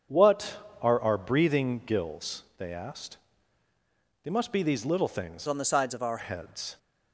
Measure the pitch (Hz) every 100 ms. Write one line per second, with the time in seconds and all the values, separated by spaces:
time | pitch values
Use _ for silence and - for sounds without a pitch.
0 | _ 147 208 202 - - - - 117 120
1 | 110 104 92 135 165 143 131 120 - 107
2 | 82 76 - - - _ 90 87 110 151
3 | - - _ _ _ _ _ _ _ _
4 | _ _ 143 214 233 202 156 131 120 180
5 | 151 - 87 82 147 143 139 147 131 120
6 | 120 113 - 90 80 - - - _ _
7 | _